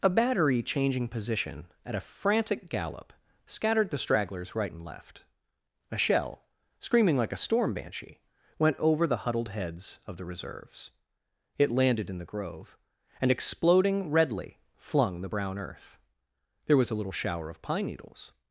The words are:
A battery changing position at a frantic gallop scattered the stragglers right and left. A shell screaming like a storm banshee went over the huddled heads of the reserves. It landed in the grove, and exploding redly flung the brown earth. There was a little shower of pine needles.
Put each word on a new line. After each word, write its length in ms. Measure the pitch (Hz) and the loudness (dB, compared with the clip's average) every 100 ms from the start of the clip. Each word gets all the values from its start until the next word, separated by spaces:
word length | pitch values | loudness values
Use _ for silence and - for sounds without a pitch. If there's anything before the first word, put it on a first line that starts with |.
A 60 | 190 | 4
battery 540 | 190 240 233 151 123 | 4 2 2 4 2
changing 460 | - 139 135 127 120 | 0 0 0 0 -2
position 580 | 117 104 107 - 73 90 _ | -4 -2 -2 -2 -8 -14 _
at 80 | - | -6
a 80 | 98 | -6
frantic 680 | - - 196 220 220 202 - | -6 -4 0 2 0 -4 -2
gallop 440 | 107 82 67 - - _ _ | -4 -4 -6 -14 -20 _ _
scattered 460 | - - 220 220 196 | -12 -4 0 2 0
the 80 | 143 | -2
stragglers 560 | - 117 101 92 90 | 2 0 2 -6 -4
right 180 | 110 101 | -4 -4
and 100 | 82 | -6
left. 440 | 82 50 - - _ _ _ _ _ _ _ | -12 -12 -16 -20 _ _ _ _ _ _ _
A 60 | 143 | -4
shell 460 | - 165 67 - _ _ _ _ | 2 2 0 -10 _ _ _ _
screaming 380 | - 240 208 139 | 2 4 6 4
like 160 | 113 | 2
a 100 | - | -2
storm 300 | - 233 180 | 0 0 0
banshee 480 | 92 - - - - _ _ _ _ | -4 -8 -12 -14 -20 _ _ _ _
went 180 | 156 - | 2 4
over 320 | 156 156 165 | 2 4 2
the 160 | 120 | 0
huddled 240 | 127 117 113 | 0 -2 -2
heads 500 | 101 87 82 - - - | -4 -4 -6 -12 -14 -12
of 80 | 92 | -10
the 60 | |
reserves. 680 | 87 87 - - - - - _ _ _ _ _ _ - | -8 -8 -10 -12 -14 -20 -20 _ _ _ _ _ _ 0
It 120 | 143 | 2
landed 400 | 123 131 110 98 | 4 4 2 -2
in 80 | 92 | -6
the 80 | |
grove, 520 | 87 104 92 82 98 _ _ _ _ _ | -6 -6 -6 -8 -14 _ _ _ _ _
and 80 | 127 | 2
exploding 800 | 117 - - 165 185 196 196 175 | 2 0 2 6 6 4 0 0
redly 500 | 156 156 98 82 - _ _ | 2 2 -2 -6 -16 _ _
flung 440 | - 151 110 87 | 0 2 2 0
the 80 | 92 | -4
brown 300 | 104 98 98 | -2 -2 -4
earth. 400 | 87 - - _ _ _ _ _ _ _ - | -8 -12 -20 _ _ _ _ _ _ _ 2
There 100 | 143 | 4
was 140 | 120 | 4
a 40 | |
little 160 | 107 98 | -2 -4
shower 380 | - 104 87 80 | -4 -2 -2 -6
of 140 | 85 | -10
pine 240 | - 175 147 | -6 -4 -4
needles. 460 | 73 - - - _ _ | -8 -14 -18 -20 _ _